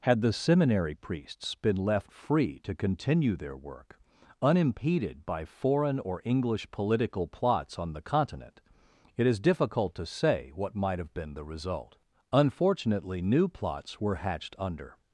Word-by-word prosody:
Had 125 -4 +4
the 115 -2 +3
seminary 110 - +4
priests 75 -4 -7
been 105 -3 +1
left 100 +1 0
free - - 0
to - - -6
continue 125 - +1
their 70 -4 -10
work, 70 +2 -16 0.4
unimpeded 145 - +2
by 80 -3 -4
foreign 135 - +1
or 95 -6 -6
English 120 -3 0
political 105 -3 0
plots - - 0
on 85 -2 -5
the 75 - -11
Continent, 125 - -2 0.6
it 120 - +4
is 115 -6 +3
difficult 180 - +2
to - - -7
say 65 - 0
what 100 +3 -5
might 95 -3 -1
have 85 -2 -9
been 80 -4 -8
the 75 +1 -11
result. 80 +4 -8 0.3
Unfortunately 125 - +2
new 135 - +4
plots 70 - -7
were 105 -2 0
hatched 80 - -5
under 95 -5 -7
100 Hz, 150 wpm, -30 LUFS, 85-130 Hz, 0.6 s, Had